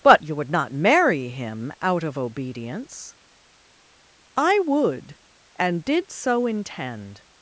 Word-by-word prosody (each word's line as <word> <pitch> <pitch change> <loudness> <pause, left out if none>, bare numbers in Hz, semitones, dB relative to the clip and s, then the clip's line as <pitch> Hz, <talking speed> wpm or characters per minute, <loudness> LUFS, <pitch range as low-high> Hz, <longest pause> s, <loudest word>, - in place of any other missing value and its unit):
"But 280 - +10
you 155 0 -6
would 150 -1 -5
not 155 -7 0
marry 150 - +4
him 120 +1 -8
out 180 -3 +1
of 150 -2 -5
obedience?" 125 - -8 1.2
"I 400 +2 +4
would 295 -5 0 0.4
and 175 -2 -1
did 340 +7 0
so 245 -1 0
intend. 125 - -7
155 Hz, 120 wpm, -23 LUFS, -, 1.2 s, But